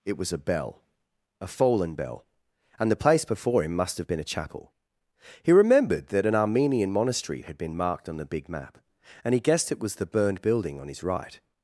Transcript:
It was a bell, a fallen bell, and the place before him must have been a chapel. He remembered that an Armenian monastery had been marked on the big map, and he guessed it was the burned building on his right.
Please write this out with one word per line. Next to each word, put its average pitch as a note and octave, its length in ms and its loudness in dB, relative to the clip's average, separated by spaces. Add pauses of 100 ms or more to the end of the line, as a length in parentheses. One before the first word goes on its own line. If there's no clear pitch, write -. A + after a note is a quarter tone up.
It G2 120 -4
was F2+ 160 -4
a E2 40 -4
bell, D2 440 -6 (580)
a F#2+ 80 -10
fallen G2+ 480 0
bell, B1+ 300 -10 (540)
and A2 100 0
the A2 60 4
place D#3 300 2
before A#2 380 0
him E2 120 -4
must F2 220 -2
have E2+ 120 -8
been E2+ 120 -2
a D2+ 40 -8
chapel. - 480 -8 (680)
He E3 100 4
remembered G3+ 560 6
that G2 180 0
an A2 80 4
Armenian A2 580 2
monastery G#2 500 -2
had C#2+ 160 -14
been D#2+ 180 -6
marked F2 320 -4
on D#2+ 100 -8
the D2+ 80 -8
big D2+ 220 -8
map, D2+ 300 -12 (460)
and A#2+ 100 2
he B2 60 2
guessed D#3 320 2
it C3 80 -4
was G#2+ 160 -6
the F#2+ 100 -4
burned G2+ 340 0
building G2 400 -2
on C#2 80 -12
his C#2 160 -12
right. - 360 -6 (240)